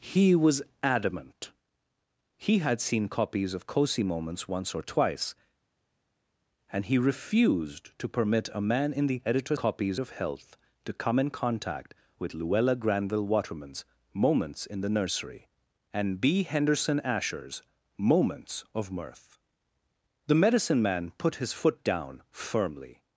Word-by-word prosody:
He 185 Hz, +9 st, +6 dB
was 155 Hz, -4 st, +5 dB, 0.2 s
adamant. 95 Hz, -, -1 dB, 0.8 s
He 215 Hz, +1 st, +3 dB
had 145 Hz, -, +1 dB
seen 110 Hz, -3 st, +1 dB
copies 100 Hz, -3 st, -2 dB
of 95 Hz, -, -8 dB
Cosy 145 Hz, -4 st, +2 dB
Moments 85 Hz, -2 st, -4 dB
once 95 Hz, -1 st, -4 dB
or -, -, -4 dB
twice, -, -, 0 dB, 1.4 s
and 100 Hz, +1 st, -3 dB
he 130 Hz, +2 st, +3 dB
refused 130 Hz, -, +1 dB
to -, -, -4 dB
permit 115 Hz, -1 st, +1 dB
a 105 Hz, -, -3 dB
man 130 Hz, +8 st, +1 dB
in 145 Hz, +1 st, +1 dB
the 130 Hz, -2 st, -2 dB
editor's 135 Hz, +4 st, 0 dB
copies 105 Hz, -7 st, -1 dB
of 130 Hz, -, -4 dB
health 70 Hz, -, -7 dB, 0.3 s
to -, -, -6 dB
come 115 Hz, +2 st, 0 dB
in 135 Hz, +2 st, +2 dB
contact 120 Hz, -5 st, -4 dB, 0.3 s
with -, -, -6 dB
Luella 110 Hz, +11 st, +2 dB
Granville 105 Hz, -2 st, 0 dB
Waterman's 80 Hz, -10 st, -3 dB, 0.3 s
"Moments -, -, +1 dB
in 100 Hz, -2 st, -7 dB
the 100 Hz, -, -2 dB
Nursery" 105 Hz, -4 st, -2 dB, 0.5 s
and 100 Hz, -2 st, -2 dB
B. 175 Hz, -, +4 dB
Henderson 150 Hz, -1 st, +2 dB
Asher's 125 Hz, -7 st, -3 dB, 0.4 s
"Moments -, -, +1 dB
of 105 Hz, -3 st, -5 dB
Mirth." 85 Hz, -3 st, -11 dB, 0.9 s
The 150 Hz, +1 st, +6 dB
medicine 215 Hz, -, +5 dB
man 90 Hz, -4 st, -1 dB
put -, -, 0 dB
his -, -, -3 dB
foot -, -, +1 dB
down 65 Hz, -1 st, -3 dB
firmly. 65 Hz, -3 st, -4 dB
110 Hz, 135 wpm, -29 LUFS, 95-140 Hz, 1.4 s, He